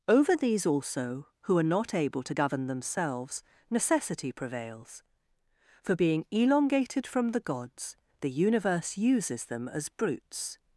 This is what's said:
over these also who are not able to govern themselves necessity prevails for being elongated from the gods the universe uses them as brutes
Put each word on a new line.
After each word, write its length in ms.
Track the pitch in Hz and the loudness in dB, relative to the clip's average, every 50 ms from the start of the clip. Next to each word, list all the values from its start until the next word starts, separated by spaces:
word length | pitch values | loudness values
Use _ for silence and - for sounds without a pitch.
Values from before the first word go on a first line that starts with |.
| _ | _
over 280 | - 214 269 294 - 370 | 6 6 6 6 4 4
these 300 | 302 277 240 220 202 - | 2 2 2 2 2 2
also 600 | 180 143 143 135 - - 139 127 123 123 135 143 _ _ _ | 2 2 2 0 -4 -6 -6 -4 -6 -6 -10 -12 _ _ _
who 160 | _ - 185 170 | _ 2 4 4
are 100 | 160 160 | 4 4
not 240 | 170 196 233 - - | 2 2 0 0 -2
able 300 | 175 151 131 - 135 123 | 0 0 0 -2 -4 -6
to 100 | - | -4
govern 360 | - - 143 139 - 131 131 | 0 0 0 0 0 -2 -4
themselves 760 | 127 131 127 120 - - 196 175 147 127 123 123 135 - - _ _ _ _ _ _ | -4 -4 -6 -6 -6 -4 -2 -2 -2 -2 -4 -6 -8 -12 -14 _ _ _ _ _ _
necessity 640 | 233 233 - - 330 294 - - 170 - - 131 | -2 0 2 4 2 2 2 -2 -6 -6 -6 -8
prevails 720 | - - 139 120 123 120 117 113 113 113 113 - - - _ _ _ _ _ _ _ _ _ _ _ _ _ _ _ _ _ | -6 -6 -8 -6 -6 -8 -8 -8 -12 -14 -16 -18 -20 -20 _ _ _ _ _ _ _ _ _ _ _ _ _ _ _ _ _
for 140 | - 185 | -2 2
being 300 | 170 180 160 160 156 - _ | 4 4 4 4 2 -2 _
elongated 800 | - 214 240 262 277 294 294 269 277 269 262 - - 277 - | 0 2 4 6 6 4 4 4 2 0 0 0 -4 -6 -6
from 220 | - - 254 240 233 | -2 -2 -2 -2 0
the 100 | 226 240 | -2 -4
gods 560 | - - 139 123 123 127 _ - - - - _ _ _ _ _ | -4 -4 -6 -6 -8 -12 _ -14 -14 -14 -14 _ _ _ _ _
the 100 | - 143 | -6 -4
universe 680 | 127 143 180 214 233 220 190 196 180 175 - - - | 0 2 2 4 4 2 2 0 0 0 -2 -6 -6
uses 500 | 196 214 247 269 233 175 - 123 117 - | 0 2 2 2 2 0 -2 -6 -8 -6
them 220 | - 120 117 123 | -8 -8 -8 -8
as 220 | 127 - 151 143 - | -6 -6 -8 -8 -8
brutes 680 | _ - 226 185 127 - _ _ - - - - - _ _ _ _ | _ -2 -2 -2 -2 -4 _ _ -12 -10 -10 -10 -12 _ _ _ _